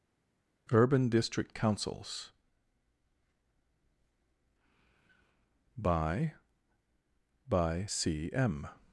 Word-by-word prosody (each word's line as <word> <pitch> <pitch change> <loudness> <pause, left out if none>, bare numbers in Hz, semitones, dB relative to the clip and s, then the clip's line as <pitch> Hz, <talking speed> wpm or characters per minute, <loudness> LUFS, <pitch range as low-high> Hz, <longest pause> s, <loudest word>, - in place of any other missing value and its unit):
Urban 125 +3 +6
District 115 0 0
Councils. 105 -3 -3 3.4
By 85 - 0 1.1
By 85 +1 0
C: 85 -4 -2
M. 115 - -1
100 Hz, 45 wpm, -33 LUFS, 85-120 Hz, 3.4 s, Urban